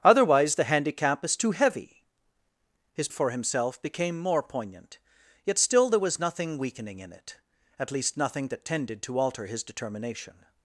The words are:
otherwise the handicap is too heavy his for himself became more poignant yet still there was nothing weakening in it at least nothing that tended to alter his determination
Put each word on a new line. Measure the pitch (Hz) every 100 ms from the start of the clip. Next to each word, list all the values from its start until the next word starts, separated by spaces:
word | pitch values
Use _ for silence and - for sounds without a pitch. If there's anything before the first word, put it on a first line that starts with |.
otherwise | 185 240 214 139 147
the | -
handicap | 135 151 147 - 147 143
is | 160 -
too | 226
heavy | 180 262 - - _ _ _ _ _ _ _ _ _ _
his | - 143
for | - 135
himself | 123 113 131 123 -
became | 147 - 175 165
more | 185 160
poignant | - 131 104 92 - - _ _ _ _
yet | - 196
still | - 247 254
there | 214
was | 190 160
nothing | 170 - 165 151
weakening | 131 120 107 95
in | 92
it | 87 - - _ _ _ -
at | 131
least | 139 123 -
nothing | 139 147 135
that | 117
tended | - 160 117 107
to | - 127
alter | 131 123 98
his | 113
determination | - - 110 107 120 113 - - _ _